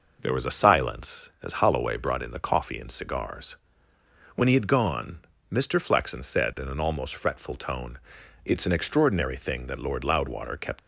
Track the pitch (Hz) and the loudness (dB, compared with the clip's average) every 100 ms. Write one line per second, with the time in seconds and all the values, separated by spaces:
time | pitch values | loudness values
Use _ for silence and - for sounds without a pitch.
0 | _ _ 55 65 64 - 107 78 60 55 | _ _ -4 -2 4 8 8 8 2 -6
1 | - - - _ 50 - 104 65 58 55 | -8 -8 -10 _ -10 2 2 4 -2 -4
2 | 64 64 60 57 - - - 55 - - | -2 -4 -4 -8 0 0 0 -10 -4 -4
3 | - 64 52 - - - _ _ _ _ | -2 -6 -6 -10 -12 -14 _ _ _ _
4 | _ _ - - 123 131 98 131 104 60 | _ _ -12 0 4 4 4 2 2 -2
5 | - 85 _ _ _ 113 - - - 67 | -8 -14 _ _ _ -2 2 0 4 2
6 | - 62 - - 58 - 67 69 78 76 | 2 -4 0 0 0 -4 -6 -2 -2 -2
7 | 65 - - 67 - 64 - 64 60 60 | -6 -4 -4 -4 -10 -8 -6 -6 -8 -14
8 | - - - - - 90 98 85 - 147 | -20 -20 -20 -14 -2 0 2 2 2 4
9 | 147 90 65 64 - 60 62 64 67 65 | 4 2 -2 -4 -6 -6 -6 -6 -4 -2
10 | 67 78 65 53 55 - - - | 0 0 0 -6 -8 -8 -8 -8